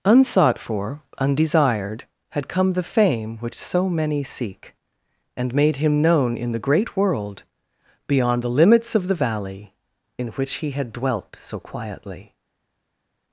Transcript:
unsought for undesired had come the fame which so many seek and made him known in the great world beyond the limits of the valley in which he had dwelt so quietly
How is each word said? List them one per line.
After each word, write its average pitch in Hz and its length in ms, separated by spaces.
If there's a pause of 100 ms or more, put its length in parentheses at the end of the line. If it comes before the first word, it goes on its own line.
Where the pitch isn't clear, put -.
unsought 196 540
for 110 460 (160)
undesired 135 840 (260)
had 143 160
come 185 260
the 175 100
fame 113 540
which 117 180
so 185 360
many 151 340
seek - 500 (640)
and 123 180
made 147 220
him 147 240
known 147 380
in 120 140
the 113 140
great 165 300
world 117 480 (640)
beyond 123 340
the 120 140
limits 220 400
of 180 120
the 180 120
valley 104 540 (440)
in 120 100
which 131 280
he 151 140
had 131 240
dwelt 117 420
so - 240
quietly 104 760 (1000)